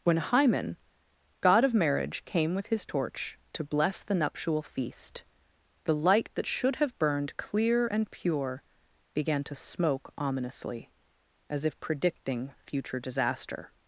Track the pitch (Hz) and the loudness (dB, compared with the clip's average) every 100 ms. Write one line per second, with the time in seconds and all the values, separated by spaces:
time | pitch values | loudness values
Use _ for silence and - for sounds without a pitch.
0 | - 165 156 254 285 139 85 175 _ _ | 4 2 2 4 4 2 -2 -8 _ _
1 | _ _ _ _ 185 202 254 226 160 139 | _ _ _ _ 6 6 6 4 4 2
2 | 139 - - 180 156 185 - 220 - 143 | -2 -6 -2 0 0 -2 -2 -4 -2 -2
3 | 123 - - - _ - 147 147 170 - | -2 -6 -12 -12 _ -10 -4 0 0 -2
4 | - 185 151 - - 156 - - 120 - | -2 0 0 -2 -2 -2 -2 -6 -6 -8
5 | - - _ _ _ _ _ _ - 151 | -16 -16 _ _ _ _ _ _ -2 2
6 | 165 214 - - - - 262 262 285 _ | 4 4 2 -6 -6 -2 -2 0 -2 _
7 | 151 143 143 - - 214 226 240 240 214 | 0 0 -2 -6 -4 0 2 2 2 0
8 | 220 - 180 151 135 127 _ _ _ _ | -2 -2 -2 0 -2 -6 _ _ _ _
9 | _ - 151 143 143 143 - - 170 135 | _ -4 0 -2 -2 -8 -10 0 0 0
10 | - - 143 135 123 - - 117 - _ | -4 -4 -2 -2 -4 -6 -8 -8 -12 _
11 | _ _ _ _ _ 147 151 - - 147 | _ _ _ _ _ -2 -2 -4 -6 0
12 | 175 - - 123 139 - - 139 - 131 | 0 0 -6 -4 -6 -12 -6 -6 -4 -6
13 | 127 127 123 127 - - 85 _ | -4 -2 -2 -2 -8 -10 -12 _